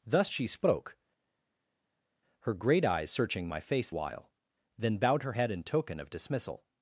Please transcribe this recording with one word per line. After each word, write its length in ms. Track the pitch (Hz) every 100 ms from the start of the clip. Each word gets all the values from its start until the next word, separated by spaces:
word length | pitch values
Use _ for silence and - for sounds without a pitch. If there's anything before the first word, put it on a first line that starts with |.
Thus 240 | 110 156 196
she 180 | - 117
spoke, 500 | - 180 82 - - _ _ _ _ _ _ _ _ _ _ _ _ _ _
her 140 | -
great 300 | 95 110 170
eyes 260 | 135 85 78
searching 380 | - 117 92 85
my 120 | 78
face 300 | - 135 113
while, 420 | 82 73 57 - _ _ _ _ -
then 220 | 113 104
bowed 240 | 123 143
her 100 | 127
head 220 | 107 120
in 100 | 92
token 380 | - 151 - 78
of 100 | 71
dismissal. 560 | 82 - 135 - - _ _